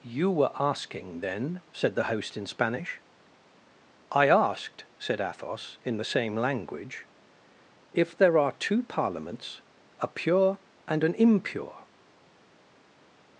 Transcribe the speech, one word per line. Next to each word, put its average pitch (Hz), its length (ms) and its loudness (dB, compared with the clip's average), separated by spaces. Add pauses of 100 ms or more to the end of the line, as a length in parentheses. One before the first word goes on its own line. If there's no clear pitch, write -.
"You 135 300 -2
were 147 280 4
asking, 92 600 -4
then?" 110 420 -4 (120)
said 104 220 0
the 110 100 0
host 107 320 -4
in 104 80 -6
Spanish. 120 560 -4 (1120)
"I 143 160 4
asked," 151 560 2 (120)
said 107 220 -4
Athos, 90 640 -8
in 120 140 -4
the 95 80 -4
same 113 320 -2
language, 120 720 -4 (800)
"if 170 240 0
there 175 220 6
are 143 160 4
two - 280 0
parliaments, 92 800 -6 (380)
a - 80 -2
pure 190 520 2 (280)
and 156 160 2
an 165 120 2
impure?" - 720 2 (1500)